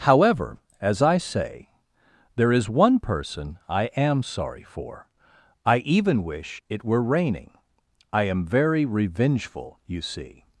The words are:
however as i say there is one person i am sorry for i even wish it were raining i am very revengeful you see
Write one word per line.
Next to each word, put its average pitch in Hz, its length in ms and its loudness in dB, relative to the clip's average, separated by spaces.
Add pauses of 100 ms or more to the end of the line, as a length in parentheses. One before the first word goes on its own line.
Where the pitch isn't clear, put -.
however 139 520 4 (240)
as 101 220 0
i 170 160 4
say - 500 -6 (680)
there 117 160 4
is 120 160 2
one 202 320 4
person 76 600 -6 (100)
i 95 140 -2 (120)
am 139 280 0
sorry - 400 -8
for - 440 -14 (560)
i 117 140 4
even 151 460 2
wish 78 460 -10
it 107 140 -6
were 117 200 0
raining 135 480 -2 (600)
i 107 120 2
am 92 200 0
very 151 400 0
revengeful 104 1000 -2
you 87 160 -8
see - 440 -12 (160)